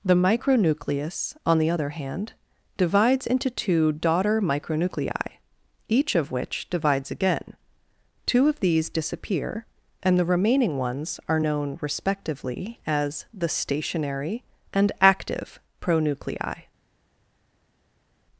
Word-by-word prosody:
The 185 Hz, -2 st, +5 dB
micronucleus, 180 Hz, -, +1 dB
on 165 Hz, -1 st, +4 dB
the 160 Hz, 0 st, +3 dB
other 160 Hz, -4 st, 0 dB
hand, 150 Hz, +8 st, -6 dB, 0.4 s
divides 210 Hz, +8 st, +3 dB
into 255 Hz, +1 st, +1 dB
two 165 Hz, -9 st, +2 dB
daughter 175 Hz, +8 st, +2 dB
micronuclei, 160 Hz, +1 st, -1 dB, 0.8 s
each 270 Hz, +5 st, +2 dB
of 160 Hz, -5 st, +1 dB
which 125 Hz, -1 st, -4 dB
divides 145 Hz, -6 st, 0 dB
again, 190 Hz, -1 st, -1 dB, 0.7 s
two 255 Hz, +3 st, +4 dB
of 300 Hz, -2 st, +1 dB
these 165 Hz, -4 st, +2 dB
disappear 185 Hz, +6 st, -3 dB, 0.3 s
and 185 Hz, -2 st, +3 dB
the 180 Hz, -, +3 dB
remaining 190 Hz, -, +3 dB
ones 130 Hz, +5 st, -3 dB
are 160 Hz, -1 st, +2 dB
known 150 Hz, -2 st, -1 dB
respectively 160 Hz, -, -4 dB
as 145 Hz, -1 st, -1 dB
the 180 Hz, -6 st, -2 dB
stationary 150 Hz, -, -2 dB, 0.3 s
and 200 Hz, +1 st, +3 dB
active 195 Hz, 0 st, +4 dB, 0.2 s
pronuclei. 155 Hz, -5 st, -2 dB
170 Hz, 110 wpm, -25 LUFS, 150-200 Hz, 0.8 s, The